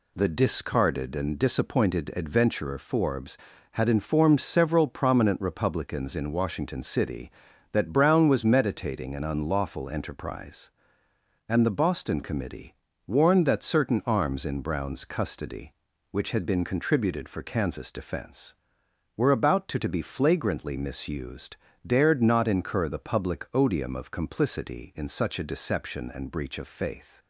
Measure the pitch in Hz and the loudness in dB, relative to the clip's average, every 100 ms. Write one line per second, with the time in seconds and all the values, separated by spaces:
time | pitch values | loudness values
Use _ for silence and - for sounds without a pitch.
0 | _ - 95 80 98 - - 123 95 67 | _ 0 0 4 2 2 0 2 4 2
1 | 65 71 73 76 131 - - 135 101 87 | -4 -4 -2 0 0 0 0 2 2 2
2 | 76 - 78 113 117 - 71 69 - 123 | -2 -6 0 2 2 0 -6 -6 -4 -2
3 | 82 67 65 - - - _ - 113 110 | 0 -2 -10 -16 -20 -20 _ -2 2 2
4 | - 151 160 147 - 170 165 165 147 - | 4 4 6 6 4 2 4 4 2 2
5 | 131 127 110 95 92 - 104 82 73 76 | 2 4 4 2 -2 -2 -2 -2 -4 -6
6 | 67 85 73 78 92 - 71 67 - - | -4 -4 -4 -2 -2 -4 -6 -6 -4 -2
7 | 101 58 60 _ - _ _ 107 85 104 | -2 -4 -14 _ -20 _ _ -2 0 2
8 | 147 160 160 131 110 127 110 - 82 67 | 6 6 6 4 4 4 2 -2 -6 -6
9 | 65 69 78 76 76 98 95 78 67 73 | -6 -4 -4 -2 0 -2 -2 -6 -6 -6
10 | 73 69 82 50 - - - _ _ _ | -6 -10 -10 -10 -14 -16 -20 _ _ _
11 | _ _ _ _ - 117 113 95 165 175 | _ _ _ _ 0 4 4 4 0 0
12 | - 78 - 71 64 52 - _ _ _ | -2 -2 -2 -4 -4 -10 -16 _ _ _
13 | - 120 160 190 147 110 - 160 135 110 | -2 4 6 6 4 2 2 0 2 0
14 | - 107 73 67 78 69 71 73 69 69 | 2 0 0 -2 -4 -4 -4 -4 -4 -8
15 | - - 98 - 65 57 76 _ _ _ | -8 -4 -4 -4 -8 -8 -14 _ _ _
16 | _ 98 - 113 85 92 87 87 - 143 | _ -4 -2 -2 0 0 0 -2 0 2
17 | 101 76 - 80 - 117 98 73 - - | 2 -2 -8 -12 -6 -2 -2 -4 -10 -12
18 | - 73 - - - _ _ _ _ _ | -8 -8 -8 -16 -18 _ _ _ _ _
19 | _ - 131 127 143 190 - 123 98 85 | _ 0 2 4 2 0 -2 -4 -2 -2
20 | - - 143 175 110 73 73 67 69 - | -6 0 2 2 0 -2 -4 -4 -4 -6
21 | - 71 64 65 - - _ _ - 123 | -6 -6 -8 -12 -16 -18 _ _ 0 2
22 | 156 147 113 117 113 95 - 101 80 - | 4 4 4 4 2 0 0 -2 -2 -4
23 | - 110 90 82 - 131 135 82 64 65 | -2 -2 0 -4 -2 2 2 0 -2 -6
24 | - - 80 - 143 - 65 60 - - | -6 -6 -6 -2 -2 -2 -8 -10 -12 -8
25 | 73 - 123 - 78 71 - 90 - - | -8 -4 -4 -4 -6 -6 -4 -4 -4 -8
26 | 62 67 67 82 71 - 69 - 85 - | -8 -8 -6 -4 -6 -8 -12 -6 -6 -6
27 | - - | -18 -20